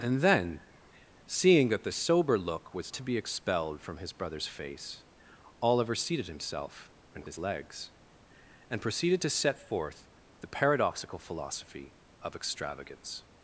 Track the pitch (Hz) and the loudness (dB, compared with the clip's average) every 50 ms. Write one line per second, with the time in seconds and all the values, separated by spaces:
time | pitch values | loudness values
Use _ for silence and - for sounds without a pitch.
0 | 117 120 127 135 151 190 190 117 90 87 80 - - - - - - - - - | 2 2 2 4 6 6 6 6 2 -2 -6 -8 -12 -18 -20 -20 -20 -20 -20 -20
1 | - - - - - - - - - 185 185 151 131 117 110 98 - 98 - - | -20 -20 -20 -20 -12 -8 -4 4 8 8 10 10 8 6 4 0 0 -4 -4 -2
2 | - - 170 175 170 139 120 101 87 87 82 82 - - - 92 82 - - - | 2 4 4 6 6 4 2 2 2 -2 -4 -4 -6 -6 -8 -8 -6 -6 -10 -8
3 | 131 127 123 110 - - - - - 101 92 85 80 78 76 76 - - 82 78 | -4 -2 -2 -2 -2 -4 -8 -4 0 0 2 2 0 -2 -4 -8 -8 -10 -10 -8
4 | 92 87 - - 95 82 78 76 - - - - 76 69 69 - - - - - | -10 -12 -8 -8 -6 -6 -6 -6 -8 -8 -8 -10 -8 -10 -8 -10 -12 -14 -14 -14
5 | - - - - - - - - - - - - - 117 123 123 117 113 117 - | -18 -20 -20 -20 -20 -20 -20 -20 -20 -20 -6 0 2 4 4 4 2 0 -2 -4
6 | - - 170 143 101 87 80 73 - - - 73 71 - - - - - - - | -2 -2 -2 -4 -4 -6 -8 -10 -8 -8 -6 -6 -8 -8 -12 -16 -20 -20 -20 -20
7 | - - - 78 69 80 - 80 85 98 92 73 - - - - - - - - | -20 -18 -16 -14 -14 -12 -10 -6 -4 -4 -4 -4 -8 -12 -14 -14 -14 -14 -16 -20
8 | - - - - - - - - - - - - - - 120 107 - 113 - - | -20 -20 -20 -20 -20 -20 -20 -20 -20 -20 -20 -20 -8 -6 -6 -4 -2 -4 -2 0
9 | - 175 185 175 - 151 - - - 147 131 - - - 113 90 78 76 - - | 2 2 2 2 2 -2 0 2 2 2 0 0 -6 -4 -2 -2 -2 -4 -8 -14
10 | - - - - - - - - - - - - 143 139 147 127 110 90 - - | -20 -20 -20 -20 -20 -20 -18 -16 -16 -10 -2 2 4 4 4 4 2 0 0 -4
11 | - - - 85 - - 87 80 71 71 - - - - - - 69 65 - - | -10 -10 -12 -12 -8 -8 -6 -6 -6 -6 -8 -10 -12 -12 -14 -14 -14 -14 -18 -20
12 | - - - - - - - - - - - - - 73 71 69 71 - 67 - | -20 -20 -20 -10 -10 -10 -8 -6 -8 -6 -6 -4 -6 -6 -6 -8 -12 -14 -14 -14
13 | - - - - - - - - | -12 -12 -12 -12 -14 -18 -20 -20